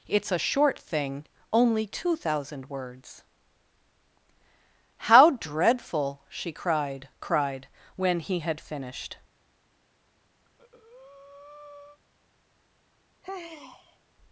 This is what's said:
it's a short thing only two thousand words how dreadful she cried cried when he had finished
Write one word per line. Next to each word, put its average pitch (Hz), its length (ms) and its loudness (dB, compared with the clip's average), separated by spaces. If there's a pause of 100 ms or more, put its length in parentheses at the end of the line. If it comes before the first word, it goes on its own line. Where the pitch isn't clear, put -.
it's 202 240 -2
a 175 80 0
short - 400 2
thing 143 460 -4 (280)
only 226 320 4
two 339 300 -2
thousand 143 560 -4
words 131 520 -12 (1700)
how 254 320 10
dreadful 156 960 0
she - 240 -8
cried 147 600 -4 (100)
cried 139 480 -2 (280)
when 180 240 2
he 175 200 -2
had 156 220 -4
finished - 560 -8 (4000)